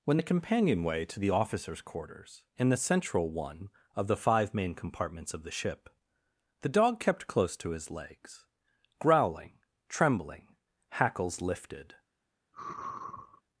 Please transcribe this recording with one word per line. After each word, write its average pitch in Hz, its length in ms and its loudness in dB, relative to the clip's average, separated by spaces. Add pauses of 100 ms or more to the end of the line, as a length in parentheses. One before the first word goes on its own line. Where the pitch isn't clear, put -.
When 147 140 4
the 165 80 2
companionway 120 840 2
to - 120 -10
the 98 120 2
officers' 95 500 0
quarters, - 640 -12 (120)
in 127 120 2
the 127 80 4
central 104 540 0
one 80 380 -8 (280)
of 101 100 -2
the 107 80 2
five 110 400 2
main 92 180 -2
compartments 82 640 -8
of 78 80 -10
the 85 80 -12
ship, - 380 -6 (720)
the 143 80 -2
dog 220 320 4
kept - 260 0
close 95 300 0
to 85 140 -6
his 82 200 -8
legs, - 560 -14 (540)
growling, 101 540 4 (340)
trembling, 107 680 0 (360)
hackles 92 500 0
lifted. - 560 -6 (1600)